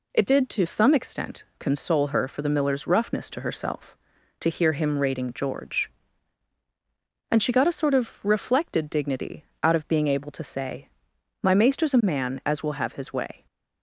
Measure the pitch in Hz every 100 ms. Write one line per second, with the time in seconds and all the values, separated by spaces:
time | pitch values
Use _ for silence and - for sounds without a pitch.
0 | _ - 202 277 262 - 170 - 233 311
1 | - - - - - _ 143 147 - 156
2 | 143 127 131 - 147 147 139 139 - 190
3 | - 139 - - 131 135 - - - _
4 | _ _ _ _ 170 - 160 143 151 143
5 | 139 127 127 - 139 - - - - _
6 | _ _ _ _ _ _ _ _ _ _
7 | _ _ _ 226 - 254 311 - 302 262
8 | 233 - 202 208 - 262 - 160 151 151
9 | 143 131 - 156 _ _ 165 165 - 156
10 | 151 139 143 - 156 135 131 135 - _
11 | _ _ _ _ 185 196 233 - 302 247
12 | 208 143 127 135 - 151 151 135 123 -
13 | 131 131 - - _ _ _ _